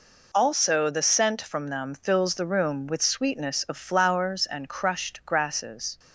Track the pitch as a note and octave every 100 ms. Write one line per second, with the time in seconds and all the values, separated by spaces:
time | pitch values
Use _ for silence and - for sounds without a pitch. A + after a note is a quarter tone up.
0 | _ _ _ G3 C4 D4+ - D#3 D3+ D3+
1 | D#3 - A3 A3 - D3+ C#3+ C3+ C3+ C#3
2 | - F#3+ F#3 F3+ E3+ G3 D#3+ C#3 C#3 D#3+
3 | - - C4+ - C#3+ - - - - F#3
4 | F#3 F3+ F#3 F#3+ - D3 C3+ - F#3+ F3+
5 | - - - D#3+ D3+ - A2+ A2+ - -
6 | -